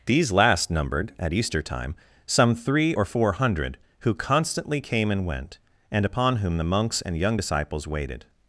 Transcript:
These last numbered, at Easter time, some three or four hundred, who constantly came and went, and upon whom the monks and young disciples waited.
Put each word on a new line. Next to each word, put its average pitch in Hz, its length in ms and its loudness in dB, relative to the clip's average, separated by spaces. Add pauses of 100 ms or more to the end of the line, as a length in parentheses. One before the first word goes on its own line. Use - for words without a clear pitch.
These 151 240 2
last 98 400 4
numbered, 76 480 -2
at 85 120 -2
Easter 90 300 -2
time, 65 340 -8 (300)
some 120 300 4
three 151 400 0
or 101 120 2
four 110 280 0
hundred, 80 440 -2 (240)
who 110 140 0
constantly 151 640 -2
came 110 320 0
and 95 160 0
went, 69 320 -6 (320)
and 104 140 2
upon 127 340 0
whom 87 220 0
the 82 40 0
monks 101 380 0
and 85 160 -4
young 104 220 0
disciples 76 500 -4
waited. 71 400 -6 (220)